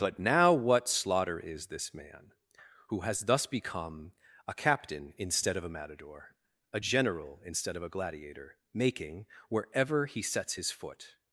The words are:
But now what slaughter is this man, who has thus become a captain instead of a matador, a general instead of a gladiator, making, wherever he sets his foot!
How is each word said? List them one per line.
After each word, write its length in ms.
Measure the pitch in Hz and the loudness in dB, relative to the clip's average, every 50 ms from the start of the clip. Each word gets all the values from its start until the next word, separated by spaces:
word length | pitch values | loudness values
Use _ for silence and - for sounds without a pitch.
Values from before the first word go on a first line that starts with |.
But 160 | 98 95 - | 2 0 0
now 340 | - 92 113 143 170 175 175 | 0 2 4 6 8 8 8
what 380 | 175 139 117 120 123 123 - - | 8 6 6 6 6 6 6 2
slaughter 500 | - - - 98 92 92 92 90 85 85 | -2 0 2 4 4 4 4 2 -2 -6
is 280 | 87 85 80 76 - | -6 -8 -10 -10 -10
this 260 | - 82 73 - - - | -10 -8 -8 -8 -8 -10
man, 400 | 80 76 73 - - - - _ _ _ _ _ - - - - - - | -12 -14 -14 -18 -20 -20 -20 _ _ _ _ _ -20 -20 -20 -20 -20 -6
who 140 | - 110 95 | -4 -4 -2
has 180 | 87 113 104 - | 0 -2 -2 0
thus 260 | 104 104 123 139 - | 4 4 4 4 4
become 680 | - - 113 - - - 90 82 80 78 78 78 90 _ _ _ - - - _ | -2 -4 -4 -4 -4 -4 -4 -6 -6 -8 -10 -12 -14 _ _ _ -20 -20 -12 _
a 60 | - - | -10 -8
captain 580 | - - 151 143 - - - 78 73 73 71 - | 2 4 4 4 4 0 -8 -8 -8 -8 -12 -8
instead 400 | - 101 90 - - - 101 92 | -6 -4 0 0 0 2 0 0
of 80 | 92 85 | 0 -4
a 60 | 85 | -6
matador, 640 | 82 78 76 73 76 71 73 73 76 73 - - _ _ _ _ _ _ _ _ - | -8 -8 -8 -10 -12 -14 -16 -16 -16 -18 -18 -20 _ _ _ _ _ _ _ _ -6
a 60 | |
general 640 | 107 98 104 120 131 131 113 87 80 73 71 69 - - | -4 0 2 4 4 4 4 0 -2 -6 -10 -14 -14 -12
instead 320 | 87 82 - - 98 87 | -6 -6 -4 -4 -4 -6
of 80 | 87 87 | -6 -8
a 60 | 82 | -6
gladiator, 720 | - 95 92 87 78 76 76 73 71 69 69 69 - _ _ _ - | -4 -4 -4 -4 -6 -8 -12 -12 -14 -14 -16 -16 -20 _ _ _ -2
making, 540 | 107 123 131 - - 80 76 80 92 110 _ - - - _ | 2 2 2 2 0 -10 -10 -10 -12 -14 _ -20 -20 -8 _
wherever 560 | 113 110 104 - - 131 135 131 151 147 143 | -2 -2 -2 0 0 0 2 2 2 0 0
he 180 | 139 - 113 101 | -2 -4 -6 -4
sets 300 | - - 110 92 - - | -2 -2 -4 -4 -4 -8
his 180 | 95 85 - | -6 -6 -6
foot! 460 | - - - 73 69 _ - - - _ _ _ | -6 -6 -12 -12 -12 _ -18 -20 -20 _ _ _